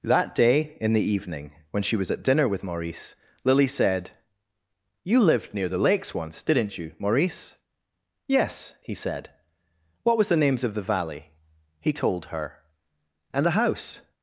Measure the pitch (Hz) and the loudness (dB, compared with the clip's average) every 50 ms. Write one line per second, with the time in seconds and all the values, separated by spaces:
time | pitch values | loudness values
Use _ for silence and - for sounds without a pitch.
0 | - 113 123 170 - - - - 120 117 131 151 156 151 - - 113 110 110 110 | 2 2 2 2 2 0 2 4 4 6 4 2 0 -4 -6 -4 0 2 2 2
1 | 90 101 104 95 - 92 80 71 73 71 - - _ _ - 104 98 - - 101 | 2 2 0 0 -2 -4 -8 -8 -8 -12 -16 -20 _ _ -4 -2 0 0 0 0
2 | 95 - 87 - - 131 135 156 143 110 98 90 - 92 87 85 85 85 80 - | 0 -2 -2 -2 0 2 2 2 2 0 0 -2 -4 -6 -4 -4 -4 -6 -6 -6
3 | - - - _ _ _ _ _ _ 131 131 139 143 127 - - 117 98 95 92 | -8 -8 -10 _ _ _ _ _ _ 2 4 4 4 2 2 2 2 2 2 0
4 | 90 - - _ _ _ _ _ _ _ _ _ _ _ _ _ _ _ _ _ | -4 -8 -18 _ _ _ _ _ _ _ _ _ _ _ _ _ _ _ _ _
5 | _ 170 220 262 226 170 139 110 - - - 104 95 87 90 90 107 156 208 190 | _ 0 2 4 4 4 4 2 -2 -6 -4 -4 -2 -2 0 0 2 2 2 0
6 | - - - 92 80 80 82 - - - 156 131 110 101 - - 82 78 78 _ | -2 -4 -4 -4 -6 -6 -8 -6 -2 0 2 2 0 -2 -6 -8 -10 -10 -8 _
7 | 101 101 110 135 170 180 - - - - - _ _ _ _ _ _ _ _ _ | -2 0 2 2 0 0 -4 -6 -8 -10 -12 _ _ _ _ _ _ _ _ _
8 | _ _ _ _ _ - 269 262 151 104 - - - - - _ _ - 104 - | _ _ _ _ _ 0 0 0 2 0 -2 -4 -4 -6 -12 _ _ -8 -6 -4
9 | - 92 78 71 69 - _ _ _ _ _ _ _ _ _ _ _ _ _ _ | -4 -4 -4 -6 -10 -14 _ _ _ _ _ _ _ _ _ _ _ _ _ _
10 | _ 233 233 233 208 - 175 156 151 139 135 120 131 113 101 107 95 101 104 92 | _ 0 2 2 2 2 2 4 4 2 2 2 0 -2 -2 -4 -2 0 -2 -2
11 | 87 80 76 73 - _ _ _ _ _ _ _ _ _ _ _ - 156 143 - | -2 -4 -8 -10 -14 _ _ _ _ _ _ _ _ _ _ _ -4 -2 -2 0
12 | - 110 92 87 - - 85 78 76 73 - _ _ _ _ _ _ _ _ _ | 0 0 0 -2 -6 -6 -6 -6 -6 -8 -10 _ _ _ _ _ _ _ _ _
13 | _ _ _ _ _ _ - 135 151 170 151 202 240 202 110 - - - - - | _ _ _ _ _ _ -4 0 0 2 2 2 0 0 0 -2 -4 -6 -8 -10
14 | _ _ _ _ | _ _ _ _